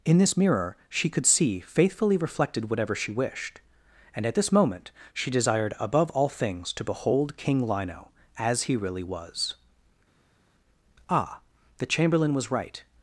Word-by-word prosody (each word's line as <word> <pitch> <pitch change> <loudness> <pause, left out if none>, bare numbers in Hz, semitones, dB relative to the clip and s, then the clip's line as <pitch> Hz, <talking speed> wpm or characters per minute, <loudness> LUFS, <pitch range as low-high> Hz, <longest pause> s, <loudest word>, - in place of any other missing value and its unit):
In 165 +1 +6
this 190 0 +5
mirror 165 - +2
she - - 0
could - - -1
see 95 - +6
faithfully 190 - +2
reflected 150 -9 -3
whatever 110 -2 -1
she 105 - -3
wished, 130 +5 -5 0.5
and 105 - -5
at 115 - -1
this 205 0 +1
moment 195 - +3 0.2
she - - -3
desired 110 -4 +1
above 160 +3 +2
all 140 0 +1
things 95 -11 -5
to - - -7
behold 145 +3 -1
King 135 -6 0
Lino 95 -5 -5 0.3
as 115 +1 +1
he 130 - 0
really 90 -4 -5
was. 85 -2 -5 1.5
Ah! - - -1 0.4
the - - -5
chamberlain 160 -2 +3
was 135 -3 -2
right! - - -4
125 Hz, 150 wpm, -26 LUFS, 105-160 Hz, 1.5 s, In